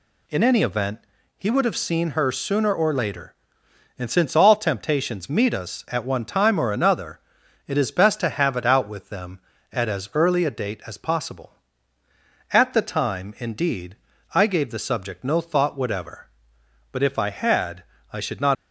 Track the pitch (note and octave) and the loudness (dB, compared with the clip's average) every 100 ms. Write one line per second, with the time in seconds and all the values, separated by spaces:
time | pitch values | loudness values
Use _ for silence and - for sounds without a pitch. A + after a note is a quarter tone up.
0 | _ _ _ D3+ A#3+ A#3+ A#2+ G#2 G2+ G#2+ | _ _ _ 2 4 4 2 0 -2 -4
1 | _ _ _ _ G3 B3+ B3 - - E3 | _ _ _ _ 0 0 0 -2 -2 0
2 | E3+ D#3 C3+ - - G3+ G#3+ F#3+ D#3 C#3 | 0 0 0 -2 -2 0 0 0 0 0
3 | A2 F2 D#2 _ _ _ _ _ _ - | -2 -6 -14 _ _ _ _ _ _ -8
4 | B2 F3+ D#3+ D#3 G3 G#3+ - A#2+ - C#3+ | 0 0 2 6 6 6 2 -2 -2 -2
5 | - G#2+ - E3 B3+ G#2+ F2 - - B2 | -2 -8 -4 0 2 0 -6 -12 -6 -6
6 | A#2 C3 A#2 F#3+ G#3+ G3 A#2+ G#2 F3+ D3+ | -2 -4 -2 0 2 2 0 2 2 0
7 | D#2+ - _ _ _ _ - C#3+ C3+ - | -4 -14 _ _ _ _ -4 0 0 4
8 | G3+ - D#3+ - C#3 B2 A#2 C3 G#2+ G#2 | 2 2 -4 0 0 0 2 2 2 -10
9 | _ G2 F2+ F#2 _ _ _ B2 A#2 G2 | _ -10 -10 -12 _ _ _ -4 -2 -4
10 | F#2+ D3+ F3 F3+ E3 A2+ G2+ G#2+ - - | -4 0 2 2 -2 -2 -6 -8 -12 -8
11 | - E3 - F#2 D#2+ _ _ _ _ _ | -2 -2 -4 -14 -16 _ _ _ _ _
12 | _ _ _ _ _ G#3 B3+ A3+ G#3 D#3+ | _ _ _ _ _ 2 4 0 0 -2
13 | B2 F#2+ F#2+ - A#2+ G#2+ E3+ G2+ F2 - | -2 -2 -8 -8 -8 -2 -2 -2 -8 -16
14 | _ _ _ E3+ G#3 F3+ C3 A2+ - A#2 | _ _ _ 0 2 0 -4 -6 -4 -4
15 | G2 F2+ B2+ E3 - C#3+ C#3+ C#3 B2 G2 | -4 -8 -2 -2 0 0 0 0 -2 -2
16 | E2+ - - _ _ _ _ _ _ B2 | -6 -14 -20 _ _ _ _ _ _ -2
17 | C3+ C3+ G#2 G2+ A#3 D3+ F2 F2 - _ | 0 0 -2 -2 0 0 0 -8 -18 _
18 | _ G#2+ - G2 C#3+ C3 _ | _ -8 -8 -2 0 0 _